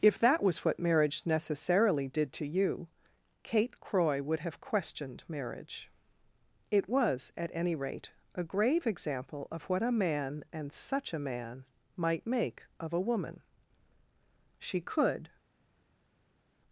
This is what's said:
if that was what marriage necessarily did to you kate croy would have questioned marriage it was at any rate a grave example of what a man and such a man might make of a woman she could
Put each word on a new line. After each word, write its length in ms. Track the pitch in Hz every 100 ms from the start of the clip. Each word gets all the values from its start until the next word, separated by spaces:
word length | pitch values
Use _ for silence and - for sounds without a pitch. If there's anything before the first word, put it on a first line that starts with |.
if 180 | 214 -
that 220 | 240 320
was 240 | 202 -
what 140 | 165 -
marriage 440 | 170 160 151 -
necessarily 800 | 170 156 - 151 - 180 220 147 135
did 240 | 151 147
to 100 | -
you 420 | 147 170 190 127 165 _ _ _ _ _
kate 380 | - 220 233 -
croy 400 | - 196 165 139
would 180 | 139 160
have 200 | 165 -
questioned 640 | - 208 - - 135 123 -
marriage 640 | 151 123 - 151 - - _ _ _ _ _ _ _ _
it 180 | 202 190
was 440 | 254 214 131 - -
at 140 | -
any 220 | 165 175
rate 360 | 160 135 151 - _ _
a 100 | -
grave 420 | 170 190 226 330 247
example 600 | 180 156 131 131 143 -
of 140 | 165
what 180 | - 185
a 80 | 233
man 540 | 233 180 147 135 151 -
and 200 | 160 143
such 400 | - - 269 -
a 60 | 156
man 460 | 143 123 117 127 131 _ _ -
might 280 | 165 165
make 380 | 226 247 139 - - _
of 140 | 160
a 80 | 170
woman 400 | 196 233 123 - _ _ _ _ _ _ _ _ _ _ _ _
she 200 | - 180
could 500 | 170 - 220 139 160 _ _ _ _ _ _ _ _ _ _ _ _ _ _